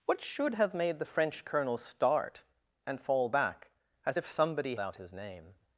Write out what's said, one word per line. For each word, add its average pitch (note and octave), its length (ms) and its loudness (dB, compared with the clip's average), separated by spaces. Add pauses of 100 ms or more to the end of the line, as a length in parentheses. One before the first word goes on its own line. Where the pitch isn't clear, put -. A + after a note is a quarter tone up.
"What - 160 2
should C#4+ 340 -2
have G#3 180 4
made E3+ 260 0
the D#3 60 -4
French D#3 400 0
colonel C3+ 320 0
start - 680 0 (420)
and C3+ 140 -4
fall C3 300 0
back, C3 420 0 (340)
as C#3 140 0
if E3 100 -2
somebody D3 520 0
out G2 180 -4
his F#2 160 -14
name F#2 420 -12 (220)